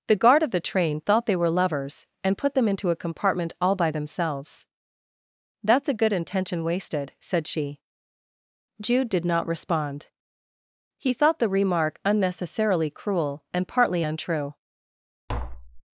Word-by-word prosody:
The 215 - +6
guard 250 +9 +7
of 305 - -1
the 180 - +1
train 160 -4 0
thought 220 +7 +3
they 205 - +2
were 170 -1 +2
lovers, 160 -5 -1 0.2
and 190 +1 +1
put 280 0 -1
them 260 -5 +3
into 195 -2 0
a 170 - +2
compartment 170 0 -2
all 185 +2 +3
by 170 -4 +1
themselves. 150 -1 -4 1.0
"That's 245 +7 +4
a - - +3
good 220 -2 +2
intention 180 -2 -2
wasted!" 165 -4 -3
said 170 -4 -2
she. 145 -2 -2 1.0
Jude 245 +3 +2
did 180 -4 0
not 170 -1 +1
respond. 155 -3 -2 0.9
He 260 -3 0
thought 300 +5 +3
the 230 - +2
remark 180 -5 +1
unnecessarily 190 -3 +1
cruel, 150 -4 -3
and 180 +1 -1
partly 235 -9 +2
untrue. 155 -2 -3
180 Hz, 145 wpm, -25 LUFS, 160-205 Hz, 1.0 s, guard